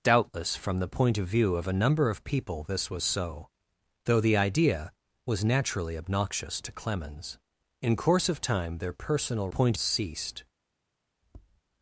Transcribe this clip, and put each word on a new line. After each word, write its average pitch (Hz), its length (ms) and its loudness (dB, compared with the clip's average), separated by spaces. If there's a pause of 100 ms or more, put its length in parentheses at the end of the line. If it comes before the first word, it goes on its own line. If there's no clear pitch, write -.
Doubtless 117 520 2
from 92 240 -2
the 92 80 0
point 120 320 2
of 92 80 -2
view 101 280 4
of 85 120 -2
a 92 60 0
number 127 360 4
of 101 140 -4
people 92 400 -4
this 95 260 -4
was 90 140 -4
so, 85 480 -4 (560)
though 117 160 4
the 107 140 4
idea, 101 560 2 (340)
was 104 180 0
naturally 101 540 0
obnoxious 98 640 -4
to - 100 -12
Clemens. 76 680 -8 (440)
In 117 160 2
course 180 320 2
of 151 100 -2
time 85 380 -2
their 90 160 -4
personal 113 560 -2
point 120 320 2
ceased. - 680 -6 (1400)